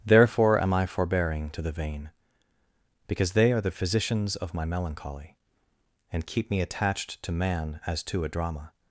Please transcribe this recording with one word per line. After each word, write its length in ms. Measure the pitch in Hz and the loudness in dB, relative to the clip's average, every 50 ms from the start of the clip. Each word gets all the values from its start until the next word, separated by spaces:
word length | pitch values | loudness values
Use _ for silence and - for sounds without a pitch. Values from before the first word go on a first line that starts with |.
| - | 6
Therefore 540 | 104 110 110 120 117 - - 113 110 110 98 | 8 8 8 8 8 6 4 4 6 6 4
am 140 | 85 95 95 | 4 2 2
I 120 | 92 95 | 2 0
forbearing 640 | 90 - - 92 87 95 90 87 80 78 78 78 73 | 0 0 -2 0 0 2 0 0 0 -2 -4 -6 -6
to 100 | - - | -8 -6
the 100 | 80 82 | -6 -4
vain, 380 | 78 85 78 76 76 73 76 76 _ _ _ _ _ _ _ _ _ _ _ _ _ _ _ _ _ _ _ | -4 -4 -6 -6 -6 -8 -12 -14 _ _ _ _ _ _ _ _ _ _ _ _ _ _ _ _ _ _ _
because 260 | - 104 - 98 87 92 | -6 -2 0 0 2 4
they 180 | 110 113 120 | 4 4 6
are 100 | 123 113 | 4 2
the 100 | 101 95 | 0 -2
physicians 640 | - - 95 87 104 110 - - 117 107 104 101 - | -2 -2 -4 0 0 0 0 0 -2 -2 -2 -4 -4
of 180 | - - 82 - | -6 -8 -6 -4
my 120 | 85 78 | -4 -4
melancholy, 720 | 80 87 90 90 82 78 - - 76 71 71 76 - _ _ _ _ _ _ _ _ _ _ _ _ _ _ _ _ | -2 -2 -4 -4 -4 -6 -8 -10 -10 -10 -10 -14 -18 _ _ _ _ _ _ _ _ _ _ _ _ _ _ _ _
and 140 | - 82 - | -4 -4 -4
keep 240 | - - 117 113 - | -2 -4 -4 -2 0
me 100 | 101 95 | -2 -2
attached 640 | 90 - - - 104 98 95 - - - - _ - | -2 -4 -2 -2 0 0 0 -2 -8 -10 -12 _ -8
to 80 | - | -6
man 480 | 85 85 92 95 90 82 78 78 76 80 - | -4 -2 -2 -2 -2 -2 -4 -6 -8 -8 -6
as 160 | - 82 - - | -6 -6 -6 -6
to 200 | - - 92 80 | -4 -4 -4 -4
a 60 | 76 | -2
drama. 420 | - 85 85 85 80 73 76 78 _ _ _ _ | -4 -4 -4 -4 -6 -8 -12 -16 _ _ _ _